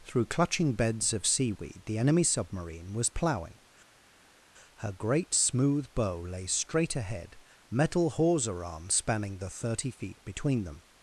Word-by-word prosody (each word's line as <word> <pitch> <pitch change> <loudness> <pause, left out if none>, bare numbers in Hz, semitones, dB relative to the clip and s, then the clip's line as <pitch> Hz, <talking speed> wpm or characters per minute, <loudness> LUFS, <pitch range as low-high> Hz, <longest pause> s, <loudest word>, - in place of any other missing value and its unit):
Through 120 -3 0
clutching 170 -3 +1
beds 115 -1 +2
of 110 - -3
seaweed 115 -8 +1
the 110 - -4
enemy 145 +9 +4
submarine 90 - -1
was 120 +2 +2
ploughing. - - -3 1.2
Her 110 -2 -7
great, 125 - -1
smooth 140 +1 +4
bow 95 -8 -2
lay 90 +2 -9
straight 160 - +1
ahead, 100 -9 -8 0.3
metal 160 +6 +2
hawser 150 - +1
arm 85 +1 -11
spanning 100 +3 +1
the 95 0 -9
thirty 115 +4 -4
feet 100 -3 -13
between 120 +2 -2
them. 80 -5 -14
115 Hz, 140 wpm, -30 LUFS, 95-140 Hz, 1.2 s, enemy